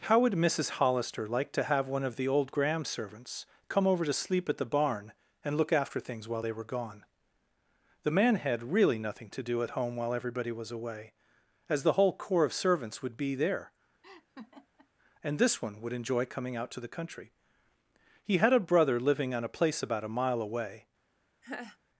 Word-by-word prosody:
How 225 - +6
would 245 -3 +5
Missus 165 -4 +2
Hollister 125 -4 +1
like 120 +5 -1
to - - 0
have 140 -2 +1
one 135 0 -2
of 130 -3 -3
the 130 +1 -2
old 135 0 +2
Graham 150 +1 +1
servants 110 +4 -7 0.2
come 195 -1 +2
over 180 -3 +3
to 145 - +1
sleep 180 +3 0
at 150 - +1
the - - -2
barn 120 -5 0 0.3
and 145 0 -2
look 160 +1 +2
after 140 -3 +1
things 115 -3 -9
while 115 -1 -4
they 115 0 -3
were 115 0 -8
gone? 110 -3 -7 1.0
The 150 - +1
man 215 +6 +6
had 120 - -3
really 200 - +5
nothing 110 +1 -7
to 130 - -7
do 120 -1 -2
at - - -5
home 120 -1 -3
while 120 0 -2
everybody 120 -1 -3
was 115 0 -8
away, 115 -2 -8 0.5
as 145 - 0
the - - +4
whole 195 -1 +6
corps 175 -5 +2
of 145 - 0
servants 170 - 0
would 125 -3 -6
be 140 0 -2
there, 155 +8 -1 1.5
and 145 -1 -3
this 245 -1 +4
one 105 -1 -7
would 120 +1 -6
enjoy 125 +1 -1
coming 125 -1 -6
out 120 +2 -5
to 125 - -8
the 120 - -8
country. 165 +4 -10 0.9
He 200 - +1
had 225 +7 +6
a 255 - +8
brother 160 -9 +4
living 135 -1 +1
on 120 -1 -2
a 115 - -7
place 160 -2 +2
about 110 -2 -2
a 110 - -6
mile 125 0 0
away. 110 -1 -6
130 Hz, 195 wpm, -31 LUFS, 115-155 Hz, 1.5 s, a